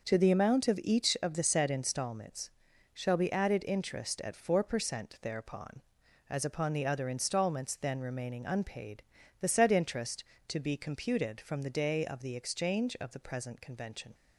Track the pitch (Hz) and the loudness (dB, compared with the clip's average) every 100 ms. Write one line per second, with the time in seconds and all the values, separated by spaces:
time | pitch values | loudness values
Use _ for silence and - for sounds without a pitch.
0 | - 185 185 185 208 262 254 185 - 226 | 4 6 8 8 6 6 4 0 2 2
1 | - - 180 156 156 165 143 135 123 - | 2 0 -2 0 2 4 2 0 -2 -2
2 | 123 110 104 - - _ _ _ _ - | -4 -6 -10 -12 -12 _ _ _ _ -2
3 | - 175 180 190 196 202 - 196 - 123 | 2 4 4 2 4 2 2 -2 -2 -6
4 | 113 - - - - 180 208 226 - 120 | -6 -6 -8 -8 2 2 2 -2 -2 -6
5 | 104 - 113 110 - 107 - 135 _ _ | -8 -8 -6 -6 -8 -12 -12 -16 _ _
6 | _ _ _ 139 147 - 156 151 139 143 | _ _ _ -4 -4 -2 -2 0 0 0
7 | 127 127 - 190 190 143 135 - 143 131 | -2 -2 0 2 2 0 -6 -4 -4 -2
8 | 127 127 123 120 - 190 196 123 110 107 | -4 -4 -6 -6 -2 -2 -2 -8 -12 -14
9 | _ _ - _ 185 - 226 196 165 123 | _ _ -20 _ 0 6 6 6 4 -4
10 | 120 - - - - 160 143 143 - 143 | -6 -8 -14 -20 -6 -4 -2 -2 -4 -4
11 | - 240 113 110 - 143 139 139 147 156 | -2 0 0 -4 -6 -4 -2 0 0 0
12 | 156 131 131 120 - - 175 202 247 - | -2 -4 -6 -6 -6 -4 0 0 -2 -4
13 | - 131 - 127 123 113 - 123 113 110 | -8 -10 -8 -8 -6 -10 -12 -10 -10 -10
14 | - 110 _ | -14 -20 _